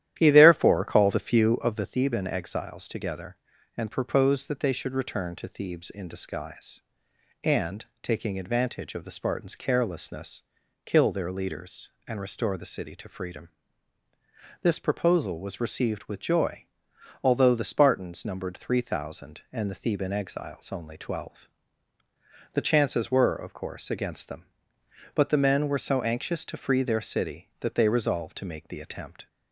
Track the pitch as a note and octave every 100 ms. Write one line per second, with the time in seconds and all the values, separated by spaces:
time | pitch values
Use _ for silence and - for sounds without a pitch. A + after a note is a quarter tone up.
0 | _ - D#3 D3 D#3+ D#3+ G#2+ E2+ F#2+ A2
1 | G2+ A2+ - A#2 A2 A#2 B2 G#2+ G2 B2+
2 | C3+ A#2 F#2 F#2 F2 - F#2 F2 - G#2
3 | F#2 D#2+ E2+ - _ _ _ - A2 -
4 | B2+ C#3 C3+ C#3 - C#3+ C#3 B2+ C3 C3
5 | B2 G#2+ F2+ F2 - - G2 F2 - G2
6 | F2+ F2 - E2 D2+ - - - _ _
7 | _ _ _ _ D#3+ C3+ E2+ G2+ - _
8 | - A2+ G#2+ F#2+ F2+ A#2+ B2+ - E2 F2
9 | F#2 - G#2 - F#2+ - - B2 A2 E2
10 | - D#2 - - _ _ _ _ - D#3+
11 | B2 G2 F2 F#2+ F#2+ D#2+ - - - _
12 | - G#2+ G2 - A2 F#2 - - E2+ F2
13 | - - F2+ E2 E2+ _ _ _ _ _
14 | _ _ _ _ - - F3+ - - -
15 | E3 F3+ G#2+ E2 G2 - A#2 - A#2+ G#2+
16 | - G2+ - E3+ F#2+ - _ _ _ _
17 | - - C3 B2 B2+ A#2 A2+ - C#3+ A2
18 | F2+ E2+ A2 F#2 F#2 F2 - B2 - D#2
19 | D2+ D#2 C#2+ D#2 _ B2 G#2 F#2+ - G2
20 | F#2 G2+ G2 - D#2+ - - F2+ D#2 D#2+
21 | - E2+ D#2 - - _ _ _ _ _
22 | _ _ _ - - - - D3+ C#3+ B2
23 | G#2+ C3 A2+ E2 F2+ - E2 D#2 - A2
24 | F#2+ E2 - D#2+ _ _ _ _ _ -
25 | - - C#3+ C#3+ C#3 C#3 D3 C#3+ - C3+
26 | A2 A#2+ - E3 - - - C3 B2 A2
27 | - A2 E2+ D#2 _ _ A#2+ - A2 A#2
28 | A2+ F2 D#2+ - F#2+ D#2+ _ D#2 D2 -
29 | D2 - - _ _